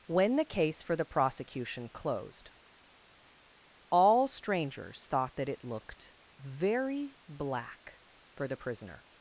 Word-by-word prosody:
When 190 +8 +4
the 315 +2 +4
case 160 - +1
for 170 - 0
the 165 -1 -1
prosecution 125 -3 -1
closed, 115 - -6 1.4
all 215 +9 +8
strangers 175 - -3
thought 130 -3 -1
that 140 -1 -3
it 140 - -6
looked 110 -3 -9 0.2
very 245 - -1
black 140 -6 -7 0.3
for 140 - -4
the 135 0 -5
prisoner. 110 -7 -8
150 Hz, 115 wpm, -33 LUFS, 130-200 Hz, 1.4 s, all